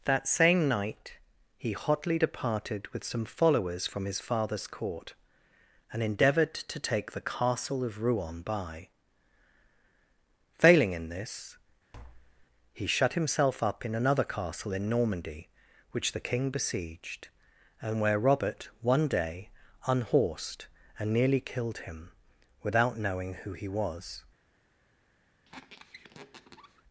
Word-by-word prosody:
That 135 -1 +2
same 165 +1 +6
night, 110 -5 -3 0.4
he - - -3
hotly 150 +3 0
departed 110 - -2
with - - -6
some 115 -2 -3
followers 95 - +2
from 100 -1 -4
his 100 -1 -2
father's 110 -4 -2
court, - - -8 0.8
and 115 - -3
endeavoured 135 +9 +4
to - - -7
take - - -2
the - - -6
Castle 125 +1 -1
of 110 -3 -6
Rouen 85 -9 -1
by. 90 -4 -6 1.7
Failing 155 - +9
in 85 -1 -7
this, 95 +4 -9 1.2
he - - -7
shut - - +3
himself 145 -5 +1
up 105 +1 -2
in 115 - -4
another 130 +4 +3
Castle 100 - -6
in 100 +2 -3
Normandy, 90 -9 -2 0.4
which - - -1
the - - -6
King 125 +2 -1
besieged, 90 -11 -5 0.5
and 110 0 -3
where 105 0 +3
Robert 135 +6 +1
one 130 +6 +3
day 90 - -3 0.3
unhorsed 130 -4 0 0.3
and 105 +1 -2
nearly 130 +3 +4
killed 115 -4 -5
him 85 +2 -13 0.5
without 115 0 +3
knowing 95 -3 -4
who 95 +2 -10
he 95 +3 -9
was. 95 -4 -5
110 Hz, 120 wpm, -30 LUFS, 95-130 Hz, 1.7 s, Failing